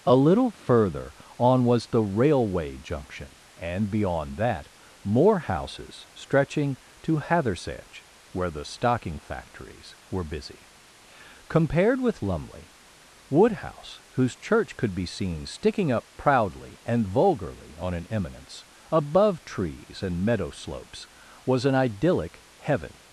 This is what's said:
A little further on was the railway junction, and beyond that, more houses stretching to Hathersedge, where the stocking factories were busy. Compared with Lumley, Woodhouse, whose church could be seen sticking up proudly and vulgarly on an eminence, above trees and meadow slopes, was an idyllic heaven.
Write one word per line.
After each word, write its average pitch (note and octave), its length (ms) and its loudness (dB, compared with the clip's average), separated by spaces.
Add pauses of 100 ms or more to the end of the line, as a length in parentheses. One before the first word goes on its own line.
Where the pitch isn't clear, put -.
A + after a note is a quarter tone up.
A B2+ 100 8
little F3+ 340 6
further F#2 640 2 (240)
on B2+ 260 4
was A#2+ 240 4
the A#2 160 2
railway G2+ 760 2
junction, C#2+ 580 -12 (200)
and F#2+ 360 -4
beyond E2+ 460 -2
that, G2+ 300 -2 (360)
more D#3 360 4
houses - 760 -8
stretching C#3 640 0 (260)
to D#3+ 140 0
Hathersedge, - 840 -4 (280)
where F2+ 180 -2
the D2+ 140 -8
stocking G#2+ 560 -2
factories - 800 -16 (120)
were F#2 140 -4
busy. D2+ 400 -12 (840)
Compared E3+ 500 2
with B3 220 -2
Lumley, D#2+ 520 -6 (560)
Woodhouse, E3 720 0 (100)
whose B2+ 260 0
church - 400 -2
could G2+ 180 -2
be F#2 100 -2
seen E2+ 400 -6
sticking G3 460 -2
up A2 240 -2
proudly A2 720 0
and A#2 200 0
vulgarly F#2+ 720 0
on F2+ 160 -4
an E2+ 160 -6
eminence, D2 540 -8 (280)
above E3 520 2
trees - 580 -8
and F2+ 220 -2
meadow G2+ 260 0
slopes, - 600 -14 (360)
was B2+ 200 2
an C3+ 100 2
idyllic B2+ 680 0 (100)
heaven. G2+ 440 -4 (140)